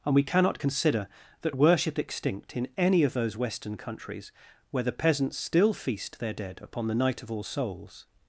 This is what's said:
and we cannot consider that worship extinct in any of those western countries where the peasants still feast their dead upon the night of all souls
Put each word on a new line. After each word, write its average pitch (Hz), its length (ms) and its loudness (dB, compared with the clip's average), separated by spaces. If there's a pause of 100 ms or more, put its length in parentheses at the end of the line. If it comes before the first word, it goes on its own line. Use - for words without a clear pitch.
and 139 100 4
we 139 80 6
cannot 185 360 2
consider 135 500 0 (340)
that 151 140 -2
worship 151 440 4
extinct - 580 -6
in 123 120 -2 (100)
any 180 260 4
of 135 120 0
those 113 240 -2
western 107 400 -4
countries 101 540 -10 (400)
where 127 120 -2
the 120 80 0
peasants 135 460 0
still 202 360 2
feast - 460 -6
their 110 140 -4
dead 95 280 -8
upon 113 260 -6
the 110 80 -2
night 127 280 0
of 113 80 -10
all 107 120 -4
souls 95 640 -8 (240)